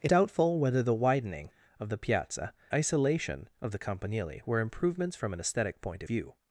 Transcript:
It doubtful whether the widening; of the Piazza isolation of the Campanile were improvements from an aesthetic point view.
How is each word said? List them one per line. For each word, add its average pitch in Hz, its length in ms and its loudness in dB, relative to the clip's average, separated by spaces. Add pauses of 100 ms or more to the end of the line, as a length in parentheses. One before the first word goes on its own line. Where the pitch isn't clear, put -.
It 147 100 2
doubtful 170 540 4
whether 131 240 4
the 120 100 4
widening; 113 560 0 (300)
of 107 100 -6
the 107 80 -4
Piazza - 560 -2 (180)
isolation 147 760 0 (120)
of 107 120 -4
the - 60 -6
Campanile 98 680 -4
were 113 140 0
improvements 175 560 -2
from 101 160 -4
an 90 80 -6
aesthetic - 400 -2
point 85 280 -8
view. 107 280 -4 (160)